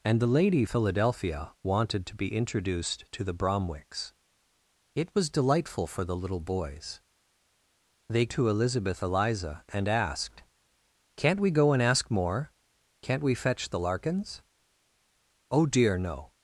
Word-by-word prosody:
And 110 Hz, +2 st, +3 dB
the 120 Hz, -, +3 dB
lady 155 Hz, -, +5 dB
Philadelphia 105 Hz, -7 st, 0 dB
wanted 100 Hz, 0 st, 0 dB
to 110 Hz, -, -11 dB
be 100 Hz, -1 st, -4 dB
introduced 105 Hz, -6 st, -2 dB
to -, -, -6 dB
the 90 Hz, -2 st, -4 dB
Bromwicks. 90 Hz, -5 st, -3 dB, 0.8 s
It 155 Hz, +5 st, -2 dB
was 180 Hz, -8 st, +2 dB
delightful 145 Hz, +3 st, +1 dB
for 95 Hz, -, -4 dB
the 90 Hz, 0 st, -4 dB
little 95 Hz, 0 st, -5 dB
boys. 80 Hz, -3 st, -6 dB, 1.1 s
They 115 Hz, +1 st, +2 dB
to 115 Hz, -1 st, +2 dB
Elizabeth 105 Hz, -3 st, 0 dB
Eliza, 95 Hz, -4 st, -1 dB
and 100 Hz, 0 st, -2 dB
asked: 110 Hz, -1 st, -1 dB, 0.7 s
"Can't 175 Hz, +8 st, +3 dB
we 200 Hz, -1 st, +4 dB
go 150 Hz, -3 st, +6 dB
and 130 Hz, -3 st, +4 dB
ask 125 Hz, +2 st, +4 dB
more? 110 Hz, +7 st, -1 dB, 0.5 s
Can't 130 Hz, +3 st, -1 dB
we 135 Hz, -3 st, +3 dB
fetch 125 Hz, +1 st, -1 dB
the -, -, -3 dB
Larkins?" 160 Hz, -, -3 dB, 1.1 s
"Oh, 160 Hz, +2 st, +5 dB
dear, 120 Hz, -9 st, +4 dB
no!" 85 Hz, -6 st, -7 dB
110 Hz, 140 wpm, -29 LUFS, 95-130 Hz, 1.1 s, go